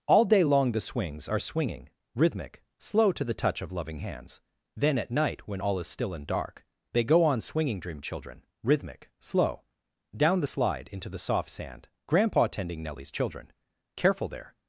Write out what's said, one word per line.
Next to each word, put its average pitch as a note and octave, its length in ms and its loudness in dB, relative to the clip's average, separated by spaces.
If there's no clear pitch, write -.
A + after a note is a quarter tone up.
All G3 180 6
day G3 180 6
long C#3 280 4
the G#2+ 100 2
swings D#2 480 -2
are G#2+ 100 0
swinging, E2+ 500 -4
rhythmic, A2+ 480 -2
slow G#3 320 2
to - 120 -4
the A#2 120 -2
touch - 260 0
of E2+ 100 -8
loving E2 280 -4
hands. D2 420 -8
Then C#3 200 2
at G#2+ 140 -4
night C3 360 -2
when G2 140 -4
all G2 200 0
is E2+ 80 -2
still G#2 260 -2
and D2 140 -8
dark, - 380 -4
they A#2+ 100 2
go D#3 200 6
on C3+ 180 2
swinging C3+ 380 -2
dream E2 220 -8
children, C#2 440 -10
rhythmic, A2+ 560 -2
slow. C3+ 440 -2
Down E3 260 2
the D3 60 0
slide F#2+ 440 0
into F#2 200 -8
the F2 100 -6
soft G#2 300 0
sand. C2 400 -10
Grandpa D#3+ 400 4
tending E2+ 360 -4
Nellie's C#2+ 280 -8
children: D2 400 -6
"Careful E3+ 340 0
there." - 260 -12